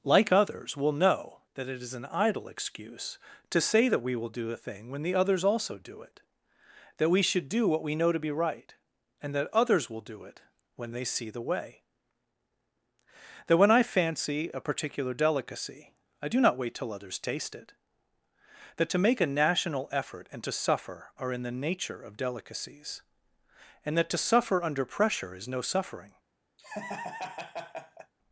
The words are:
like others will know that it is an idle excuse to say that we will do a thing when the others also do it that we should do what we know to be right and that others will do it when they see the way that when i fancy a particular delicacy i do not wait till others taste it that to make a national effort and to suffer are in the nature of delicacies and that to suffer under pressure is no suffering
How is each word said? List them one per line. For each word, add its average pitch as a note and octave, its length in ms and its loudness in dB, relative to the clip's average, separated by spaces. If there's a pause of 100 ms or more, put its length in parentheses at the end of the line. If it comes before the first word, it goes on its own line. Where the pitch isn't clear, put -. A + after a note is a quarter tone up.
like E3 280 6
others F#3 440 2
will D3 180 2
know D#3 480 2 (140)
that C3 140 -6
it B2+ 120 -8
is B2 120 -10
an B2 120 -8
idle E3+ 420 0
excuse - 680 -10 (320)
to E3+ 120 4
say A#3 280 4
that D3+ 140 2
we B2+ 120 0
will A#2 140 -4
do A2+ 220 -4
a A2+ 60 -4
thing G#2+ 320 -12
when C#3 120 -6
the F3 140 -2
others F#3 280 2
also G3+ 340 0
do G2 240 -14
it - 200 -20 (760)
that D#3+ 140 4
we F#3+ 100 6
should E3+ 280 0
do A3 180 2
what D#3 160 2
we D3+ 120 -2
know E3 160 4
to E3 80 0
be D3+ 120 -2
right D#3 440 -2 (460)
and C#3+ 140 -6
that C#3+ 180 0
others A3 360 4
will A2 120 -8
do G#2 220 -12
it - 180 -16 (340)
when A#2 160 -8
they B2 140 -4
see A#2 240 -4
the A#2 120 -8
way E3 420 -6 (1600)
that E3+ 100 6
when G3+ 140 8
i A#3+ 120 8
fancy D#3+ 680 0
a C3 80 -6
particular C#3 520 -4
delicacy C3+ 800 -2 (280)
i D3 60 -6
do A3 120 0
not F#3 180 6
wait A#2+ 160 -2
till A#2+ 180 -6
others G2 280 -8
taste - 340 -6
it - 200 -16 (1040)
that E3 120 2
to F#3 80 0
make A3 220 4
a E3+ 60 4
national D3 680 0
effort - 400 -6
and A#2+ 120 -12
to - 80 -4
suffer - 680 -2
are B2+ 160 -4
in B2 80 -6
the B2 100 -4
nature C3 500 -6
of G#2+ 140 -14
delicacies B2+ 840 -8 (840)
and D3+ 140 0
that E3+ 120 2
to E3+ 80 -2
suffer G3+ 460 2
under C#3 220 -2
pressure F#2+ 500 0
is G2+ 120 -12
no B2+ 120 -4
suffering G#2 540 -4 (2250)